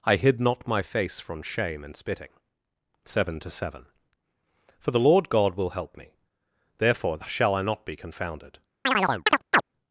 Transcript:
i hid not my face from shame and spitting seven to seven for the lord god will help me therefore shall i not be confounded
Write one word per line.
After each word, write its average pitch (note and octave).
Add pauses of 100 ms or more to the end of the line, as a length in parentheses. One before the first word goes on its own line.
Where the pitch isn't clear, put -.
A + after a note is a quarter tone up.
i G#2+
hid A#2
not B2
my A2
face F#2+
from D#2+
shame E2
and D2
spitting - (760)
seven F2+
to F2
seven C2+ (920)
for -
the A#2+
lord D#3
god G2+
will F2+
help F2+
me - (640)
therefore A2
shall G#2
i F#2+
not -
be D#2+
confounded E2 (1300)